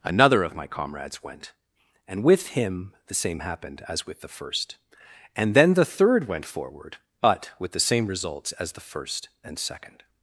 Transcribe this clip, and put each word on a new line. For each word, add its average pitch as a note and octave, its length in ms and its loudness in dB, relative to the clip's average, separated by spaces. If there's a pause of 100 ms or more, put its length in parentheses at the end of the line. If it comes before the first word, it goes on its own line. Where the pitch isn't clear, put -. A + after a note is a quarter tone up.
Another A2+ 400 6
of D#2+ 120 -4
my D#2 100 -6
comrades C#2+ 560 -8
went, - 320 -14 (540)
and G2 160 -4
with F3+ 260 6
him F#2+ 460 -4 (120)
the - 60 -10
same E2 280 -4
happened D2+ 460 -10
as E2 200 -6
with D#2+ 140 -14
the - 60 -14
first, - 500 -8 (580)
and G#2+ 180 0
then D#3+ 220 8
the F3 100 6
third G3+ 420 4
went F#2 180 -4
forward, D2 520 -12 (220)
but - 400 2
with F2+ 140 -4
the - 80 -4
same A#2 240 2
results F2+ 480 -6
as F2 200 -6
the - 80 -16
first - 460 -10 (160)
and D2+ 160 -12
second. - 440 -12 (200)